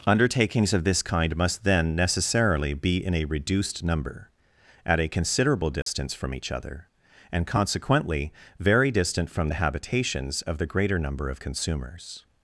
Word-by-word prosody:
Undertakings 110 -1 +4
of 95 -5 +2
this 95 0 +3
kind 80 -2 0
must 90 +4 0
then 80 -5 +3
necessarily 90 -3 +2
be 90 +6 -1
in 90 - -1
a 80 -2 0
reduced 85 +7 -2
number, 80 -5 -4 0.5
at 85 0 +3
a 80 - +1
considerable 85 - +1
distance 70 -1 -4
from 65 - -7
each 65 - -7
other, 60 - -9 0.4
and 85 -1 -1
consequently 80 -7 0 0.3
very 115 +9 +5
distant 90 -6 0
from 80 -3 -2
the 75 - -3
habitations 120 - -1
of 85 -2 -6
the 85 - -2
greater 95 +4 0
number 70 -2 -4
of 65 - -10
consumers. 80 +1 -6
85 Hz, 155 wpm, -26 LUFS, 75-100 Hz, 0.5 s, very